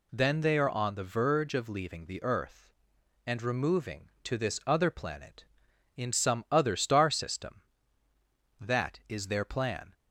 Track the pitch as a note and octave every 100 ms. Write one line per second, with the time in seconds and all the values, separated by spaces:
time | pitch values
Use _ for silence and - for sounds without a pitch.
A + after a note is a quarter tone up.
0 | _ A#2 C3 D#3 D#3 D3+ C#3+ - G#2 G2+
1 | F#2 A2+ B2+ D3+ D3+ C3 A2+ G2+ F2+ E2+
2 | E2 F#2 B2 A2 C2 - - _ _ _
3 | _ _ - A#2+ A#2+ B2 D3 F3+ C3 C#2+
4 | - _ - A#2 A2 - - D#3+ E3+ -
5 | E2+ D2 - - - _ _ _ _ -
6 | B2 - C3+ A#2 - D#3 C3 F2+ - C#3
7 | D#3 - - - - - _ _ _ _
8 | _ _ _ _ _ _ G#2 B2 D#2+ -
9 | - G#2+ G2 G2+ G2+ C3+ C3 F#2 F2 _
10 | _